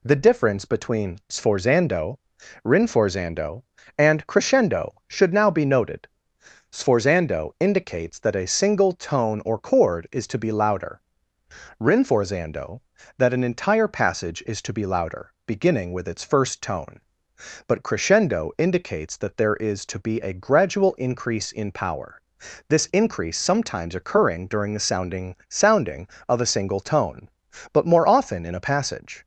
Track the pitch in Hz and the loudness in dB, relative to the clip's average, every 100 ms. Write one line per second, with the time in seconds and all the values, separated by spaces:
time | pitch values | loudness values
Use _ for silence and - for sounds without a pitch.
0 | 117 139 214 240 113 101 - 110 - 113 | 2 4 6 4 0 0 -4 -4 -2 -2
1 | 98 87 _ - 113 98 101 160 170 90 | -2 -8 _ -2 0 2 2 2 2 -2
2 | 78 135 _ _ - - - 160 233 120 | -4 -8 _ _ -20 -8 2 2 4 2
3 | 104 95 85 82 76 101 _ _ - - | 2 0 -4 -4 -6 -8 _ _ -12 2
4 | 151 156 - - - 269 202 90 - _ | 2 2 0 0 2 2 2 0 -4 _
5 | _ - 185 196 208 160 139 135 101 - | _ 2 2 4 2 2 2 2 0 -8
6 | - _ _ _ - - _ - - 120 | -16 _ _ _ -20 -20 _ -4 2 4
7 | 117 175 156 85 78 _ 185 190 - 85 | 4 2 2 -2 -4 _ 0 0 -2 -8
8 | 82 - 110 101 92 - 196 202 190 175 | -8 -2 -2 0 -2 0 0 4 2 0
9 | - 139 113 107 - 110 - 262 131 85 | -4 -2 0 -2 -4 -4 2 4 4 2
10 | - 127 - 110 110 107 107 98 - - | -6 -8 -6 -6 -4 0 0 0 -6 -14
11 | _ _ _ _ _ - - - 113 220 | _ _ _ _ _ -20 -20 -2 2 2
12 | 262 110 95 95 80 73 - 104 _ _ | 2 0 0 -6 -6 -10 -12 -16 _ _
13 | - - 123 127 123 120 - 220 220 - | -20 0 2 2 -2 -2 0 0 0 2
14 | 104 - - 101 - 107 - 101 98 90 | 0 0 -8 -8 -8 -8 -6 -6 -2 -2
15 | 82 - - _ - 107 180 135 90 90 | -4 -8 -16 _ -8 0 0 0 -4 -8
16 | 87 87 - 139 127 - - 92 - - | -8 -10 0 0 0 -4 -6 -6 -8 -18
17 | _ _ _ _ - - - 117 - 104 | _ _ _ _ -20 -20 -2 -2 0 -4
18 | - 208 180 87 80 - 170 175 - 82 | 4 4 4 -2 -4 -2 0 0 -4 -10
19 | 78 - 104 - 107 104 110 101 - 107 | -8 -8 -8 0 0 2 -2 -4 -8 -8
20 | 110 110 98 92 - 143 185 202 190 - | -4 -4 -6 -10 2 4 4 2 0 0
21 | 127 123 123 110 - 110 104 - 92 73 | -6 -4 -4 -4 -6 -8 -8 -6 -6 -6
22 | - - _ _ - - _ 151 - 190 | -10 -20 _ _ -20 -20 _ 0 2 0
23 | 226 - 82 - - 202 220 95 85 90 | 0 -2 -6 -4 0 0 -2 -6 -6 -8
24 | - 202 156 85 92 107 101 104 - 95 | 0 2 2 -2 -4 -4 -2 -4 -2 -2
25 | 92 95 92 - _ - 202 214 107 69 | -4 -6 -10 -14 _ 2 4 4 0 -8
26 | 92 - - 120 120 110 98 98 - 156 | -14 -14 -2 0 0 -2 -2 -4 0 0
27 | 95 62 - _ _ - - - 170 170 | 0 -8 -20 _ _ -20 0 0 4 4
28 | - 254 - 90 82 92 - 143 131 - | 6 4 2 -8 -6 -6 -2 -2 -2 -10
29 | - - | -14 -20